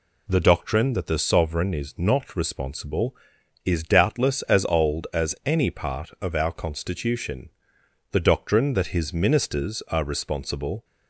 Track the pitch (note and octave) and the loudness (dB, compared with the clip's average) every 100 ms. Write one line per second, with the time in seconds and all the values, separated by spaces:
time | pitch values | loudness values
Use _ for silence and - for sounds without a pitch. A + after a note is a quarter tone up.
0 | _ _ - F#2 E2 F2 - A2 C3 A2 | _ _ 0 4 6 4 2 0 2 -2
1 | - D#2+ - F#2 D#2+ E2 F#2+ D#2 C#2+ - | -2 -4 2 2 2 0 -2 -2 -6 -2
2 | F2+ C3+ - - E2 - C2+ - D2+ D#2 | 0 0 -2 -6 -6 -4 -8 -8 -6 -2
3 | B2 _ _ _ _ _ - E2+ D#2+ F#2 | -4 _ _ _ _ _ -2 -2 4 4
4 | F2+ - C3 - - G2+ - E2 D#2 D#2 | 4 2 -2 -2 2 2 4 2 2 0
5 | - E2 D#2+ - - D#3+ G#2 - C#2+ C2+ | -4 -2 -2 -4 -2 0 0 -2 -6 -6
6 | D#2+ - F#2+ E2 E2 - D#2+ D2 - E2+ | -10 -8 -4 -2 -2 -2 -8 -6 -8 -4
7 | A#2 A#2 - C2 - _ _ _ _ _ | -4 -4 -6 -10 -12 _ _ _ _ _
8 | _ F#2+ E2+ E2 - G#2+ C#3+ A2 E2+ F2 | _ 2 4 2 2 2 2 0 0 -2
9 | D2 E2+ G2+ D3 - C#2+ D2+ G#2+ - E2 | -2 0 2 2 0 -4 -4 -8 -4 -4
10 | D2 C#2+ - C#2+ C#2+ C#2+ C#2+ G#2+ _ _ | -2 -6 -4 -6 -6 -6 -6 -6 _ _